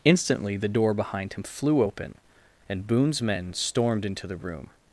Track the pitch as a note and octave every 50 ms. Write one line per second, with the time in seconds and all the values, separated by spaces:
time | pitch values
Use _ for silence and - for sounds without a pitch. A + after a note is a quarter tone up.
0 | _ D3 F3+ F3 - - C3 - - G2+ G2+ G2 G#2+ G#2 G2+ A#2 A2 G#2+ G#2 G#2
1 | G2+ - - G2 G2 G2+ - - F#2+ - - - C3+ D3 D3+ C#3+ A2 G2 - -
2 | - - - - _ _ _ _ _ _ _ _ _ - G2 F#2+ F#2+ G#2+ A#2 A#2+
3 | C#3 D#3 D3+ C3+ A#2+ A2 G2+ F2+ F2+ F2+ F2 - - - - B2+ A#2 A#2 A2+ G#2+
4 | G2 G2+ G2 - - F2+ F#2+ E2 D2+ F2+ E2 D2 - - _ _ _ _